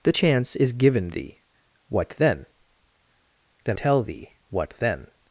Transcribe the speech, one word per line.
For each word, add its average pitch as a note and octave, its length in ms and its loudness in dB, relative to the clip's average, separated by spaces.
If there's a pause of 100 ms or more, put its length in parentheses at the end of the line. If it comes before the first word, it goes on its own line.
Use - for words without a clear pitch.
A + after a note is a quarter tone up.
The E3 100 4
chance C3+ 460 0
is C3 160 2
given B2 380 2
thee" - 300 -12 (480)
"What G2 220 -2
then?" G2+ 360 -2 (1160)
"Then G#2 140 -2
tell C#3 280 2
thee, - 320 -12 (140)
what F2+ 300 -4
then. F#2+ 280 -4 (220)